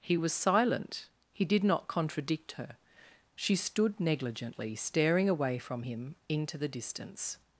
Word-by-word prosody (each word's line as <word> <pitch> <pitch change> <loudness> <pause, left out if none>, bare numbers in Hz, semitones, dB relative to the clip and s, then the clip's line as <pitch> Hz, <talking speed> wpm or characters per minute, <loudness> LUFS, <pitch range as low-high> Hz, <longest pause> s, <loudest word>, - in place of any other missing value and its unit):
He 175 -1 +2
was 165 -1 +1
silent, 205 +8 +2 0.3
he 200 - 0
did 205 +2 +3
not 205 -2 +3
contradict 155 -1 -2
her. - - -11 0.6
She 200 - +2
stood 210 +3 +1
negligently, 120 -8 -2
staring 165 - +3
away 135 -8 +1
from 125 0 -7
him, 125 +5 -8
into 155 +1 -2
the 150 0 -2
distance. 125 -5 -6
155 Hz, 140 wpm, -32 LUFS, 130-185 Hz, 0.6 s, did